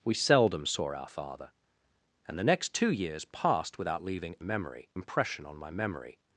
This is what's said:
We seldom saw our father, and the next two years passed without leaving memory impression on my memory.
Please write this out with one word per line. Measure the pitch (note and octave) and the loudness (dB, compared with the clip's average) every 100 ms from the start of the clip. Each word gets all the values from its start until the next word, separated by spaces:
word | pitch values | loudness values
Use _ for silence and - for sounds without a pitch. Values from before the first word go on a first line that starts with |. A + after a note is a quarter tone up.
We | A2+ | 2
seldom | A2 - C#3 A2 E2+ | 2 6 8 8 4
saw | C#2+ - D2 | -2 -2 -4
our | C#2+ | -4
father, | C2+ - C#2+ C2+ C#2 _ _ _ _ _ _ _ | -8 -8 -8 -10 -14 _ _ _ _ _ _ _
and | - D#2+ | -10 0
the | |
next | A2+ F3 - | 2 2 0
two | - A#3 | 0 2
years | A#2 F2 D#2 | 2 -2 -4
passed | - - F3 F#2+ - - | -12 0 2 2 0 -4
without | F2 D#2+ | -4 -2
leaving | F2+ F#2 E2 E2+ | -2 -4 -6 -8
memory | F2+ G#2+ D#2 B1 - | -4 -2 -4 -10 -10
impression | F#2 - - B2+ - | -10 -2 0 0 -4
on | D2 D2+ | -10 -12
my | D2+ | -10
memory. | F2+ G#2+ D2+ A#1+ - _ | -4 -4 -4 -10 -18 _